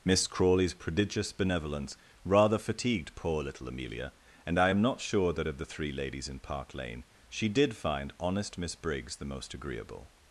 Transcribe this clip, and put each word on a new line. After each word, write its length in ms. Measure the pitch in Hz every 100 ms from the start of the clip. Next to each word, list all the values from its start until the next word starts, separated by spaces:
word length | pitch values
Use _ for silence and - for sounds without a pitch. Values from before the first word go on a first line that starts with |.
Miss 220 | 90 92
Crawley's 480 | - - 92 92 90
prodigious 580 | - - 85 101 110 101
benevolence 640 | - 95 87 76 73 69 - - -
rather 320 | 87 101 107 107
fatigued 580 | - - 123 107 73
poor 300 | - 87 78
little 240 | 69 - 65
Amelia, 440 | 64 62 57 67 - - - -
and 120 | 85
I 120 | 92
am 120 | 98
not 200 | 117 -
sure 320 | - 107 90
that 160 | 80 78
of 100 | 71
the 80 |
three 260 | 73 - 76
ladies 380 | 69 67 67 69
in 100 | 65
Park 360 | - 71 64
Lane 300 | 69 62 60 - - -
she 200 | - 110
did 260 | 107 143
find 380 | 113 85 71 69 -
honest 380 | 87 98 101 -
Miss 180 | 87
Briggs 420 | - 82 69 60 -
the 80 |
most 300 | 69 67 -
agreeable. 560 | 64 69 58 50 50 - _ _